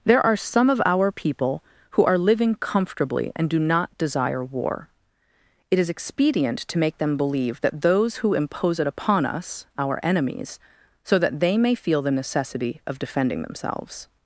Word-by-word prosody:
There 235 +3 +6
are 225 -1 +5
some 240 +5 +3
of 270 -4 +2
our 185 +2 +3
people 135 -7 -3 0.3
who - - +5
are 185 - +4
living 220 +5 +3
comfortably 185 -9 -2
and 165 -1 -1
do 165 0 +1
not 165 +2 +1
desire 135 -5 -1
war. 130 -1 -5 0.8
It 185 - +3
is 180 -2 +1
expedient 275 - 0
to - - -5
make 155 -1 +1
them 150 -2 0
believe 140 -4 -2
that 150 - -1
those 200 +7 +3
who 215 -3 +1
impose 170 +4 -1
it 155 - +1
upon 195 +8 +1
us 165 +4 -6
our 140 -1 -2
enemies 165 -6 -2 0.4
so - - +3
that 145 - 0
they 180 +5 +3
may 240 +1 +4
feel 160 -10 0
the 140 0 -1
necessity 135 0 -3
of 140 -1 -7
defending 135 -2 -2
themselves. - - -8
165 Hz, 175 wpm, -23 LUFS, 140-200 Hz, 0.8 s, There